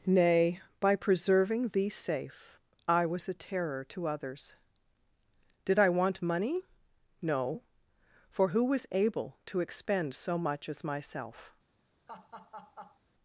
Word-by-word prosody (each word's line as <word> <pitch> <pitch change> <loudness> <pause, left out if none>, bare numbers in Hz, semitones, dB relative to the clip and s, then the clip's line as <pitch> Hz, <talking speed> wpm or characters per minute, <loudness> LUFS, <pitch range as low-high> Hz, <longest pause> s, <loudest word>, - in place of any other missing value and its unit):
Nay, 175 -2 +5 0.2
by 200 0 +5
preserving 195 +4 +3
thee 195 0 +1
safe, 210 - -5 0.3
I 170 0 +5
was 175 +2 -3
a 185 - -3
terror 165 -6 -4
to 180 -4 -5
others. 145 -3 -6 1.1
Did 190 +1 +2
I 205 -2 +8
want 185 +1 +1
money? 200 - 0 0.6
No; 150 - -1 0.7
for 190 -3 +3
who 225 +4 +2
was 265 0 0
able 205 +4 0
to 190 - -3
expend 175 -4 -2
so 175 +4 -1
much 145 -3 -3
as 150 -2 -8
myself? 145 -2 -8
180 Hz, 120 wpm, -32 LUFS, 165-195 Hz, 1.1 s, I